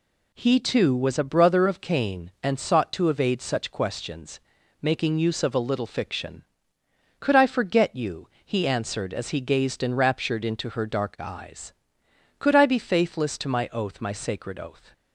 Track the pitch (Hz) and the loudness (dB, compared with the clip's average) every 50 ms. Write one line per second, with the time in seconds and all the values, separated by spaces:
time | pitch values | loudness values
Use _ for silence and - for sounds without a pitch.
0 | _ _ _ _ _ _ _ - - 240 247 247 - - - 254 196 139 127 123 | _ _ _ _ _ _ _ -2 2 4 4 4 2 2 2 4 4 4 4 2
1 | 131 135 127 - 139 135 - 165 170 180 170 185 185 196 185 - - - 180 139 | 0 0 0 -2 -4 0 4 6 6 6 6 4 2 2 0 -4 -4 -2 0 0
2 | 113 101 95 90 85 87 _ _ - 139 139 - - - 185 160 147 _ - - | 0 -2 -4 -8 -10 -14 _ _ -4 -2 -2 -2 0 2 2 2 2 _ -2 0
3 | 180 165 147 131 135 127 127 120 - - 147 - - - - - 123 98 - - | 0 0 2 2 2 0 0 -2 -2 -4 -4 -4 -4 -6 -4 -4 -4 -4 -4 -8
4 | - - 80 82 80 - - - _ _ _ _ _ _ _ _ - 151 160 - | -10 -12 -12 -12 -14 -16 -20 -20 _ _ _ _ _ _ _ _ -2 -2 -2 0
5 | - 156 156 156 160 170 160 - - 135 120 131 120 123 139 - 117 - - - | 0 0 0 2 0 0 0 0 -2 0 0 0 0 0 -4 -4 -4 -6 -6 -6
6 | 107 _ - - - 82 80 85 - _ _ _ _ _ _ _ _ _ _ _ | -6 _ -8 -10 -8 -10 -14 -16 -20 _ _ _ _ _ _ _ _ _ _ _
7 | _ _ _ _ - - 277 269 262 254 - 254 226 175 - 226 214 - - 131 | _ _ _ _ 0 4 6 6 6 4 2 -2 -2 2 4 2 2 2 0 -4
8 | 120 98 82 80 82 _ _ _ _ _ - 196 175 135 131 120 113 - - 113 | -4 -4 -4 -6 -12 _ _ _ _ _ -2 0 0 0 0 -2 -2 -4 -4 -4
9 | 98 92 87 - 117 - - 143 127 131 139 135 135 131 - - 131 123 123 127 | -4 -4 -4 -6 -6 -4 -4 -6 0 0 0 2 2 -2 -2 -2 -4 -2 0 2
10 | 131 131 127 - - - 120 113 107 113 110 - - 120 - 117 110 110 - 104 | 2 2 2 0 -4 -4 -4 -2 -2 -4 -4 -4 -8 -6 -4 -4 -4 -2 -2 -2
11 | 104 101 - - - 90 92 - - 85 - - - - _ _ _ _ _ _ | -4 -4 -6 -10 -12 -10 -10 -12 -14 -16 -16 -18 -18 -18 _ _ _ _ _ _
12 | _ _ _ _ _ _ _ _ - 285 285 285 285 247 262 240 - - 190 170 | _ _ _ _ _ _ _ _ 2 4 6 6 6 6 4 -2 0 0 2 2
13 | 175 - - 165 151 147 - - - 139 127 120 120 - - 120 107 101 - - | 2 0 0 -4 -4 -4 -4 -6 -4 -2 -2 -2 -2 -2 -4 -4 -4 -4 -6 -6
14 | 110 101 104 - - - 107 98 - 98 95 90 85 82 - - _ - _ _ | -6 -6 -6 -6 -4 -6 -6 -6 -8 -12 -10 -10 -12 -14 -14 -20 _ -20 _ _
15 | _ _ | _ _